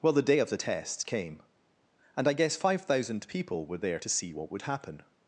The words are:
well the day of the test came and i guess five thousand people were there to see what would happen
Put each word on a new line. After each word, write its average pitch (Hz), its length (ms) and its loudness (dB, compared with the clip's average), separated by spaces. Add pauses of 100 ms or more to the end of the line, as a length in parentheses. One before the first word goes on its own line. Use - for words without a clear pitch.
well 156 120 6
the 139 100 6
day 139 160 6
of 120 100 4
the 104 80 0
test - 500 -4
came 85 380 -4 (720)
and 135 140 2
i 143 40 2
guess 151 220 2
five 190 280 0
thousand 117 440 0
people 90 420 -4
were 87 120 -6
there 87 200 0
to - 100 -6
see 87 260 -4
what 76 160 -8
would 98 120 -6
happen 139 420 -6 (240)